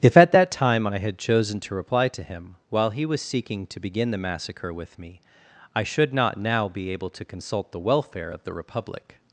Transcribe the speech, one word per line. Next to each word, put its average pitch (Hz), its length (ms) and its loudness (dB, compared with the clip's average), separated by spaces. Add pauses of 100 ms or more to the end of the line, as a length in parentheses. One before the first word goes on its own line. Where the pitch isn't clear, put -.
If 127 160 8
at 175 140 10
that 185 180 6
time 117 380 0
I 101 100 -2
had 98 220 -4
chosen 107 400 0
to - 160 -8
reply 123 320 0
to 98 160 -8
him, 87 340 -14 (140)
while 110 180 0
he 120 160 -4
was 156 160 -4
seeking 107 460 -6
to - 140 -16
begin 107 320 -2
the 101 60 -4
massacre 90 540 -6
with 82 260 -12
me, 87 220 -18 (560)
I 113 60 0
should 139 320 0
not 123 240 0
now 110 320 0
be 92 200 -8
able 92 200 -6
to - 140 -14
consult 95 460 -8
the 92 80 -10
welfare 95 520 -2
of - 160 -14
the 90 80 -10
republic. - 680 -12 (140)